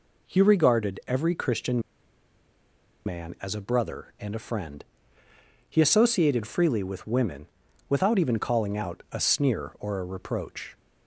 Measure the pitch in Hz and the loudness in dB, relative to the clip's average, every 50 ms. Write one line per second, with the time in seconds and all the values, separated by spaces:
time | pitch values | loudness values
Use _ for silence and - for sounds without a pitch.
0 | _ _ _ _ _ _ - 185 196 208 208 180 160 127 120 117 104 101 92 95 | _ _ _ _ _ _ 4 6 6 6 6 6 6 4 4 4 0 -2 -6 -6
1 | - - 123 127 156 170 175 - - - 120 - - - 123 120 - _ _ _ | -4 -2 -2 0 0 -2 -2 0 0 -2 -2 0 -2 -2 -2 -2 -2 _ _ _
2 | _ _ _ _ _ _ _ _ _ _ _ _ _ _ _ _ _ _ _ _ | _ _ _ _ _ _ _ _ _ _ _ _ _ _ _ _ _ _ _ _
3 | _ 98 90 85 82 82 - _ - 98 95 107 98 - 123 123 110 85 71 69 | _ -6 -6 -6 -8 -10 -10 _ -8 -8 -8 -8 -4 -2 0 0 0 -2 -8 -12
4 | - - _ _ 107 101 104 110 - - 120 104 87 76 73 73 - _ _ _ | -14 -16 _ _ -10 -8 -8 -8 -6 -6 -6 -4 -4 -6 -10 -14 -16 _ _ _
5 | _ _ _ _ _ _ - - _ _ _ _ _ _ - 160 156 - - 214 | _ _ _ _ _ _ -20 -20 _ _ _ _ _ _ 2 2 2 4 6 4
6 | 233 233 - - 165 147 127 120 107 - - - 175 160 123 107 95 92 95 87 | 4 4 4 2 2 2 2 0 -2 -2 0 0 2 2 2 0 -2 -2 -6 -8
7 | - 107 113 131 123 92 73 69 78 _ _ _ _ _ _ _ _ _ 139 139 | -4 -2 0 0 0 0 -2 -8 -14 _ _ _ _ _ _ _ _ _ 0 2
8 | 180 208 233 196 165 127 117 110 - - 123 117 107 101 101 107 101 92 - _ | 2 2 2 2 2 2 0 0 0 0 0 0 0 0 -2 -4 -4 -6 -8 _
9 | - _ - - - - - - 143 135 107 80 71 73 - - - 104 104 95 | -14 _ -6 -4 -2 -2 0 2 2 0 0 0 -4 -10 -10 -8 -6 -4 -4 -4
10 | 90 90 95 92 - - 120 101 85 - _ - - - - _ _ _ _ _ | -4 -6 -8 -8 -6 -4 -4 -4 -4 -8 _ -14 -16 -16 -18 _ _ _ _ _
11 | _ | _